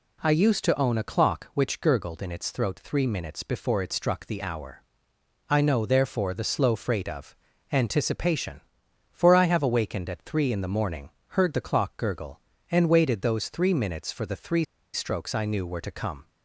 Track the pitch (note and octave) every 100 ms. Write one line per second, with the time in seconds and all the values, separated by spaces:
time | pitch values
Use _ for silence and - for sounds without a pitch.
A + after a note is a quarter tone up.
0 | _ _ D#3+ D#3 G#3+ G#3 - D3+ C3 A2+
1 | - - C#3 E2 - - C3+ - E3 A#2+
2 | F2 E2 F2+ F2 - - G#2+ F#2 - D3
3 | C3 G2 E2 - - A#2 - A2 F#2 -
4 | - F#2 - G#2 G2 E2 C2+ - _ _
5 | _ _ _ _ _ D3 D3 B2+ G#2 C3
6 | C3+ - F#2+ F#2 G#2+ - C3 A2+ - A2
7 | F2 D2 - _ _ _ _ C#3 A#2 D3+
8 | - C3+ F3 D#3+ - D2 _ _ _ _
9 | _ _ F3 F3+ F3+ E3+ C#3 A#2 G#2+ -
10 | - F2 - D#3 C#3 G#2 F#2 G#2 G#2 D2+
11 | C#2+ _ _ - F3+ C#3 - C3 G2 -
12 | A2 F2+ D2 C#2 _ _ _ F3 E3+ E3
13 | D3 G#2+ A#2+ A2 - - F#3 E3+ G2+ E2
14 | - - G2 G2 - E3+ D#3+ _ _ -
15 | - F2+ - A2 G#2+ G#2 F2 F2 F#2+ -
16 | G2+ C#2+ - _